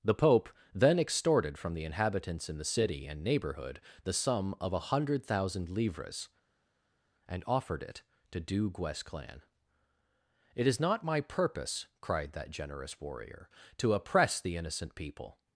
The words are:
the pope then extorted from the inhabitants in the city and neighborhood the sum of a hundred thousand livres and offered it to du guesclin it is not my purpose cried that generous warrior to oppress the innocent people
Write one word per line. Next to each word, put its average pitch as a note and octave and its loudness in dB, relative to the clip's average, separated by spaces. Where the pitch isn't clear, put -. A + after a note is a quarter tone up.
the G#2 4
pope C3+ 6
then C#3 6
extorted C3+ 2
from E2+ -4
the D#2+ -4
inhabitants F#2 -2
in D#2 -6
the D2+ -8
city F2 0
and D2+ -10
neighborhood C#2+ -2
the F#2+ -2
sum G2 0
of F#2 -2
a F2 -2
hundred C#3+ 0
thousand F#2+ -2
livres F#2 -4
and F2+ -6
offered A#2 -2
it - -12
to F2+ -4
du G2+ 0
guesclin D#2 -8
it B2 2
is B2 4
not F#3 0
my D#3 0
purpose - -4
cried D2+ -4
that - -10
generous C#2+ -8
warrior C2 -12
to A2 4
oppress - 4
the F2 -4
innocent E2 -6
people - -10